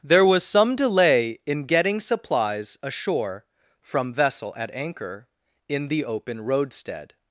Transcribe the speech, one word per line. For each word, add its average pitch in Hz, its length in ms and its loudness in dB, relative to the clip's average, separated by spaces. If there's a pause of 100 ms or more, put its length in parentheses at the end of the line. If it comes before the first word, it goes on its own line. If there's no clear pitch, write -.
There 175 220 6
was 190 180 4
some 226 320 4
delay 175 680 2
in 147 200 -4
getting 170 340 0
supplies 110 800 -4
ashore 117 640 -4 (360)
from 127 320 -4
vessel 131 440 -2
at 113 160 -8
anchor 110 540 -10 (420)
in 143 200 -4
the 151 160 -2
open 113 340 -6
roadstead. 110 720 -4 (180)